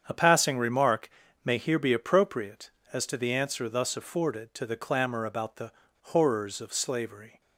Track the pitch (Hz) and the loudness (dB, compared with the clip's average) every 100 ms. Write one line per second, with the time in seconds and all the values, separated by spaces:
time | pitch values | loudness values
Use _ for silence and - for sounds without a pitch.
0 | - - 170 165 - 127 120 123 139 110 | -10 4 6 6 4 0 0 4 4 2
1 | - _ _ _ 127 120 - 160 135 117 | -2 _ _ _ -2 -2 0 0 2 0
2 | - 185 196 127 101 104 - _ _ 131 | 4 4 4 -4 -10 -14 -20 _ _ -8
3 | - 131 120 127 139 - 117 120 127 - | -6 -4 -2 0 -2 -4 -4 -2 -2 -4
4 | - 175 160 110 117 - 117 113 - 135 | -6 -2 -2 -4 -14 -10 -6 -6 -2 0
5 | 127 117 110 113 113 - 113 _ _ _ | 0 -2 -4 -6 -8 -10 -14 _ _ _
6 | - 170 151 110 101 98 113 - - 123 | -2 2 4 2 -4 -10 -8 -6 -4 -4
7 | 113 104 110 _ _ | -6 -10 -20 _ _